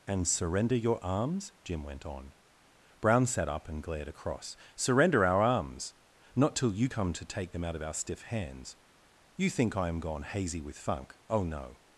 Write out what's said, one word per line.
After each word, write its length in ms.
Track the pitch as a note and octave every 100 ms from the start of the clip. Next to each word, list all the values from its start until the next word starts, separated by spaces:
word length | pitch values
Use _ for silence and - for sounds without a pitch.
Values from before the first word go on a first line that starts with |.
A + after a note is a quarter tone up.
| -
"And 200 | G2 F2
surrender 480 | - F2 F#2 A2+
your 280 | B2 A2+ A2+
arms?" 480 | F2+ F#2+ B2+ F#3+ - _
Jim 200 | - E2
went 220 | D2 C2+
on. 280 | D#2+ C#2 C#2 - _ _ _ _ _ -
Brown 240 | A2 A#2+
sat 240 | B2+ - D2+
up 180 | D#2 -
and 160 | D2+
glared 240 | D#2+ D#2 D2
across. 480 | - - C#2+ - - -
"Surrender 500 | - - B2+ F3 C3+
our 160 | F#2 F#2+
arms! 520 | A2 B2 C#2 B1+ - - _ _ -
Not 200 | B2 D3
till 180 | - B2
you 140 | G2 C3
come 260 | - F#2
to 100 | E2
take 280 | - - F2
them 120 | E2+
out 120 | E2+ E2
of 60 |
our 120 | D#2
stiff 280 | - - F2
hands. 540 | - A2+ D#2 C2 B1+ - _ _ _ _ _ -
You 140 | F#3
think 260 | - A2+ G2
I 120 | F2
am 120 | E2
gone 240 | D#2+ D#2
hazy 360 | C#2+ G#2 F#2 E2+
with 180 | C#2+ -
funk? 380 | - D2+ C2+ - -
Oh 140 | A2
no! 340 | F2 D2+ B1+ B1+ _